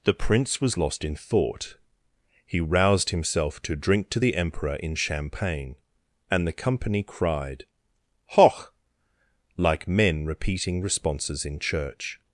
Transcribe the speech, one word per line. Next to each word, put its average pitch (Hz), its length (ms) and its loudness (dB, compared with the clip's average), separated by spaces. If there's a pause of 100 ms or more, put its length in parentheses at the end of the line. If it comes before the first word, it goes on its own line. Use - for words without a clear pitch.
The 101 100 2
Prince - 460 0
was 123 180 0
lost 78 260 -2
in 78 120 -4
thought. - 640 -2 (680)
He - 140 -2
roused 90 520 4
himself 80 520 -2
to 82 120 -4
drink 95 340 0
to - 100 -2
the 120 180 2
Emperor 80 400 -2
in 80 200 -6
champagne, 73 800 -4 (560)
and 87 160 2
the 82 60 -2
company 107 500 -2
cried 69 640 -4 (640)
"Hoch!" - 460 6 (840)
like 82 300 2
men 87 380 2
repeating 90 560 -2
responses 76 640 -4
in 71 140 -8
church. - 600 -6 (140)